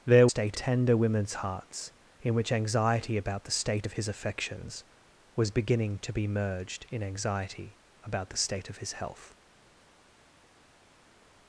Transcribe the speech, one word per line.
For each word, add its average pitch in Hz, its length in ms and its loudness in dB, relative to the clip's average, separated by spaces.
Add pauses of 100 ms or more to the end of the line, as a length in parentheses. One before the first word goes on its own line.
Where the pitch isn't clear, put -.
There 123 240 10
state 107 300 0
tender 123 440 2
women's 110 380 2
hearts - 580 -8 (300)
in 117 140 0
which 117 160 0
anxiety 110 680 2
about 98 280 -4
the - 120 -2
state 104 300 -2
of 104 80 -6
his 107 160 -4
affections - 720 -8 (540)
was 107 160 0
beginning 110 460 0
to - 120 -8
be 107 160 -2
merged 98 640 -4
in 117 120 -8
anxiety 98 760 -6 (260)
about 101 280 -6
the - 60 -8
state - 320 -4
of 107 100 -12
his - 140 -10
health. - 440 -12 (2000)